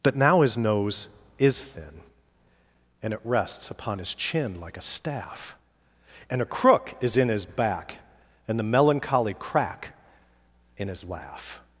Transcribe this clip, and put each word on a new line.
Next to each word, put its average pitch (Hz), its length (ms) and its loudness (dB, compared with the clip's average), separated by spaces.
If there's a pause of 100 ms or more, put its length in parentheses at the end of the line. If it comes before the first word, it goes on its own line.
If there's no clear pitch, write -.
But 139 120 4
now 147 260 6
his 120 160 2
nose 104 520 0 (280)
is 135 260 2
thin, 78 380 -16 (1000)
And 110 100 -2
it 107 100 -8
rests 113 460 -2
upon 101 300 -6
his 87 140 -8
chin 117 460 -4
Like 85 180 -14
a 95 40 -10
staff; - 760 -10 (760)
And 123 120 -2
a 117 40 2
crook - 560 4
is 120 160 2
in 127 120 6
his 104 160 -2
back, 98 520 -2 (500)
And 113 120 -2
the 110 40 -2
melancholy 127 680 2
crack - 600 -4 (840)
In 98 100 -6
his 92 160 -10
laugh. 73 580 -14 (200)